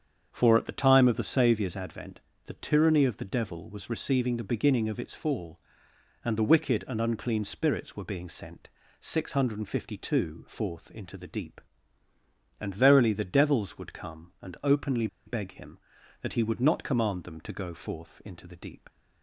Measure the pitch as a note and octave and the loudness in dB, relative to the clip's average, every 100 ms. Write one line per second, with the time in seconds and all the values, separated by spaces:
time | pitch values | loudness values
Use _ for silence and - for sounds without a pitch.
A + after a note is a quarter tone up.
0 | _ _ _ - A#2+ A2+ - - C3+ C3+ | _ _ _ 2 6 6 4 0 4 6
1 | B2 A#2 A#2 - A#2+ A2 F#2+ F#2+ F#2 - | 6 4 -2 2 4 2 0 -4 -10 -10
2 | E2+ - _ _ - - - D3+ D#3+ D#3 | -14 -16 _ _ -16 -12 0 4 6 6
3 | C3+ G#2+ G2 B2 A2 E2+ F#2 G2+ - A#2 | 4 0 -4 -2 -2 -6 -8 -12 -8 -6
4 | - C3 B2 A#2+ G2+ A2 C#3+ B2+ A2 G#2 | -2 0 0 -2 -4 0 2 2 0 -4
5 | - - D#3 B2 E2+ D#2+ _ _ _ _ | -8 -6 -4 -4 -6 -14 _ _ _ _
6 | _ _ A#2 A2 A2 D#3+ - A2 - A2+ | _ _ -4 0 4 4 4 0 0 -2
7 | A#2 A2+ B2 A2 G#2 - D#3+ G#2 - - | 0 -2 0 -2 -2 -2 0 0 -4 -10
8 | F#2 F#2 F2 - E2 E2+ - _ _ _ | -6 -6 -6 -10 -10 -14 -20 _ _ _
9 | - E3 - C#3 B2+ G#2+ G#2 C3+ - G2+ | -4 -4 0 0 0 0 -2 -4 -4 -10
10 | - C#3+ E2 D#2 - - G#2 E2 - A2+ | 0 0 0 -6 -14 -4 -4 -4 -12 -14
11 | F#2+ F#2 F2+ A2 E2+ - _ _ _ _ | -12 -12 -8 -6 -8 -14 _ _ _ _
12 | _ _ _ _ _ _ G2+ F#2+ C3+ C#3 | _ _ _ _ _ _ -8 4 6 8
13 | A#2 G2+ F#2 C3 D3 C3 G2 - F2 - | 6 0 0 2 4 2 -2 -10 -12 -10
14 | E2+ D#2+ E2+ _ F#2+ - C#3+ C#3+ C#3+ A#2+ | -12 -12 -18 _ -14 -4 2 2 2 0
15 | A2 _ - A2+ G2 - D2+ - _ _ | -2 _ -8 -6 -6 -10 -16 -18 _ _
16 | _ _ B2 A#2+ A2 A2+ C3 - - B2 | _ _ -4 -2 0 2 2 2 0 0
17 | A2 F#2 F2 D#2+ - F#2+ F2+ E2+ - E2 | 2 -2 -6 -10 -10 -6 -6 -6 -8 -8
18 | E2 - - F#2 F2 F2 F#2+ - - _ | -10 -16 -14 -14 -14 -12 -12 -14 -20 _
19 | _ _ | _ _